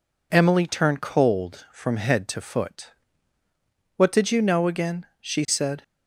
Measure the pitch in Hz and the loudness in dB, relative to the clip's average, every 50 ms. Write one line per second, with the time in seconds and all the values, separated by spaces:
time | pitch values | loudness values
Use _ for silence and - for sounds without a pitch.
0 | _ _ _ _ _ _ - 175 170 175 180 180 175 - - - 160 151 143 139 | _ _ _ _ _ _ 4 4 6 6 4 4 2 0 0 0 2 0 2 0
1 | - - - 151 139 123 104 92 90 87 87 - - _ _ - - 127 117 107 | -6 -2 2 2 4 4 2 0 -4 -8 -10 -16 -20 _ _ -8 -4 -4 -4 -2
2 | 101 123 135 104 92 - - 113 - - - 123 95 - _ - - - _ _ | 0 0 0 0 -2 -6 -12 -12 -12 -6 -4 -4 -4 -4 _ -18 -20 -20 _ _
3 | _ _ _ _ _ _ _ _ _ _ _ _ _ _ _ _ _ _ _ - | _ _ _ _ _ _ _ _ _ _ _ _ _ _ _ _ _ _ _ 2
4 | 185 185 - 220 208 - 233 233 220 202 175 170 170 175 170 175 170 170 170 175 | 2 2 4 0 0 0 -2 0 0 2 0 2 0 0 -2 -2 -4 -4 -6 -8
5 | 175 _ _ _ - - - 151 151 - - - 147 139 143 147 _ _ _ _ | -12 _ _ _ -12 -6 -4 -4 -2 -2 -2 -2 -2 -4 -4 -8 _ _ _ _
6 | _ | _